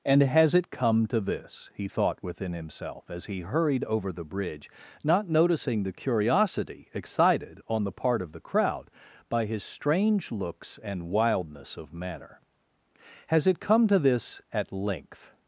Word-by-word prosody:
"And 140 +1 +6
has 160 +4 +5
it 180 -1 +3
come 115 -2 +3
to 115 - +1
this?" 100 - -6
he 100 - -4
thought - - -1
within 90 0 -5
himself, 80 -2 -9
as 85 0 -7
he 95 -3 -6
hurried 140 - +1
over 110 -4 -2
the 85 - -8
bridge, 80 -3 -6 0.3
not 180 +7 +3
noticing 160 -9 +2
the 95 - -3
curiosity 125 - 0
excited - - +1
on 110 -1 0
the 100 - -2
part 120 +4 0
of 90 -4 -7
the - - -12
crowd - - 0 0.4
by 115 -1 +1
his 110 -1 -4
strange 195 +6 +1
looks 100 -7 -7
and 95 -5 -6
wildness 90 -9 0
of - - -12
manner: 90 +2 -9 0.9
"has 160 -1 +3
it 185 -2 +4
come 220 +2 +5
to 200 -1 +6
this 130 - +1
at - - -2
length? 95 -5 -6
110 Hz, 165 wpm, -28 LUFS, 95-155 Hz, 0.9 s, And